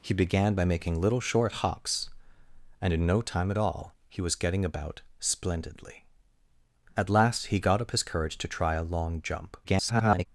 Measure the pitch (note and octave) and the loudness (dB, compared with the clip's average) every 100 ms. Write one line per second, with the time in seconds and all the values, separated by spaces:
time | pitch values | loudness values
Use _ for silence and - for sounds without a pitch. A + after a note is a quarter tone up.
0 | - F#2+ F2+ G2 G#2 F#2+ F2+ E2+ - E2 | -2 0 2 4 2 2 2 0 0 0
1 | F#2+ B2 - A2+ A2+ - F#2+ - - - | 2 0 0 2 0 0 -4 -2 -6 -6
2 | - - - - - - - - F#2+ E2 | -6 -12 -18 -20 -20 -20 -20 -4 0 2
3 | E2+ G2+ - F2+ F#2 G2+ G#2 - - _ | 4 2 0 -2 0 0 -2 -4 -12 _
4 | _ - F2 - F2 F#2+ F2+ D2+ D2+ - | _ -6 -4 0 0 0 -2 -4 -8 -10
5 | - - - - F#2 E2+ - - - - | -18 -6 -4 -2 -2 -4 -6 -14 -18 -20
6 | _ _ _ _ _ _ _ _ _ - | _ _ _ _ _ _ _ _ _ -4
7 | F#2+ G#2+ A#2 - - G2+ F#2+ G2+ A#2 - | 4 6 6 2 -2 0 2 2 0 -4
8 | - E2+ D#2 - E2 - E2 D#2+ E2 E2+ | -2 -2 -4 -4 -8 -2 0 0 -2 -2
9 | E2 E2 - - - - - F#2+ - A#2 | -2 -4 -6 -8 -10 -18 0 0 2 2
10 | A2 G2+ - | 4 2 2